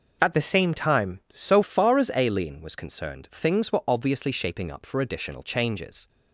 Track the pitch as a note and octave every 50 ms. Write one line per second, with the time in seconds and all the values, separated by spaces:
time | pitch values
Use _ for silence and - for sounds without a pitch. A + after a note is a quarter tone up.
0 | _ _ _ _ E3+ F3 - D#3 - - - F#3+ F#3 F3 D#3+ - - D#3 D3 B2
1 | G2+ F#2+ F2+ G2 _ _ - - - - G3 G#3 G3+ - - - G3 A3+ B3+ C#4+
2 | C4 - - C3 C3 A#2 G2+ G2 F2 D2+ C#2 D2+ D#2+ D#2 - - - D2+ - -
3 | D#2+ D2 C#2 C2+ - _ - - - D#3+ F3+ G#3+ A3+ - - - - - B2 A#2
4 | A#2+ C3+ C#3 C3+ - C#3+ C3 - - F2+ E2+ - F#2 D#2+ C#2 - - - - C3
5 | C3+ - E2 D#2 - - C#2 B1 - - - B2 A#2+ A#2 A2 F2+ - - - -
6 | - _ _ _ _ _